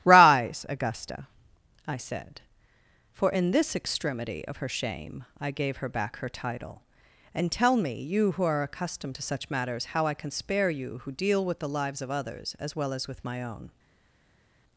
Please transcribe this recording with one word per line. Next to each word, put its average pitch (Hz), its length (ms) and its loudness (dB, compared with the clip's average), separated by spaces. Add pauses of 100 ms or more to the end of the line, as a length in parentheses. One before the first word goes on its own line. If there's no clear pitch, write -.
"Rise, 156 640 10
Augusta," 135 600 -4 (600)
I 147 100 -4
said, - 440 -10 (720)
for - 180 2
in 180 200 2
this 302 240 2
extremity 120 720 -4
of - 100 -8
her 131 120 -6
shame - 560 -6 (140)
I 143 120 -4
gave 139 260 -4
her 131 120 -6
back 110 280 -4
her 123 120 -6
title, - 520 -8 (540)
"and 175 160 0
tell 247 260 4
me, 131 240 -2
you 190 300 2
who 185 120 -2
are 151 200 2
accustomed 143 520 -6
to - 80 -10
such - 280 -6
matters, 123 360 -4
how 160 200 0
I 151 60 0
can 143 180 -8
spare 196 400 -2
you 127 320 -6
who 139 80 -8
deal 196 340 0
with 175 140 -2
the 156 80 -4
lives 143 340 -2
of 127 100 -6
others 131 500 -6
as 147 160 -6
well 139 160 -2
as 131 160 -6
with - 160 -12
my 123 180 -6
own?" 120 300 -10 (1040)